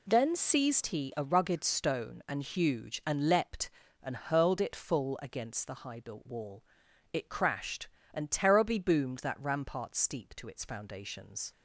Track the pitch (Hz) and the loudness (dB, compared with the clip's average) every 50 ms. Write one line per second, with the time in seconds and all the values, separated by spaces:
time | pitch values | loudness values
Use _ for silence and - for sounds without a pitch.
0 | _ 196 208 233 269 311 339 - - - - 285 277 285 285 - - - - 151 | _ 4 4 6 6 4 2 -2 0 2 2 4 4 4 2 2 -2 -2 -2 -2
1 | 139 135 - 151 143 135 170 180 180 175 175 160 - - - - - 160 135 123 | -4 -4 -4 -6 -2 2 2 2 4 2 -2 -2 0 -2 -2 0 0 0 0 0
2 | 113 120 117 117 - - 143 143 139 - - 185 170 156 131 113 113 117 - - | -4 -8 -10 -14 -8 -6 -6 -6 -4 -4 0 2 2 2 2 0 -4 -8 -10 -6
3 | _ 160 151 143 143 156 175 175 - _ - - - - _ - - _ _ _ | _ -2 0 2 4 4 4 4 4 _ -6 -8 -8 -8 _ -20 -20 _ _ _
4 | - 135 127 110 - - 160 165 165 180 185 180 202 - - - - - 175 147 | -8 -8 -8 -8 -2 2 4 6 6 6 4 2 0 -2 -2 -10 -2 0 0 2
5 | 135 135 131 - 143 127 - 131 113 113 113 - - - 131 - - 131 117 120 | 2 -2 -4 -6 -8 -8 -8 -8 -8 -6 -8 -8 -8 -8 -10 -10 -10 -12 -12 -10
6 | 120 120 104 113 - - 117 117 107 104 98 113 _ _ _ _ _ _ _ _ | -12 -12 -14 -14 -12 -10 -8 -8 -8 -8 -12 -16 _ _ _ _ _ _ _ _
7 | _ _ - 165 - _ - - 196 160 110 - - - - - - - _ _ | _ _ -6 -6 -6 _ -2 2 2 2 2 0 -6 -8 -8 -10 -10 -14 _ _
8 | _ _ - - 151 147 - - - 196 196 214 220 214 233 208 180 190 170 151 | _ _ -6 -6 -4 -4 -2 2 6 8 8 8 6 4 0 0 4 4 4 4
9 | 135 127 127 127 - 139 107 - 139 143 139 143 135 - - 135 113 - - - | 4 0 -4 -4 -4 -6 -6 -4 -2 -2 -2 -2 -4 -6 -6 -8 -8 -6 -2 -2
10 | - - - 123 98 _ - - - 107 - - - - 123 104 107 101 107 95 | -2 -2 -2 -6 -8 _ -14 -12 -12 -12 -12 -12 -10 -8 -8 -10 -8 -10 -10 -10
11 | 101 - - 98 101 98 95 - - - _ _ | -8 -8 -10 -10 -12 -10 -8 -8 -8 -8 _ _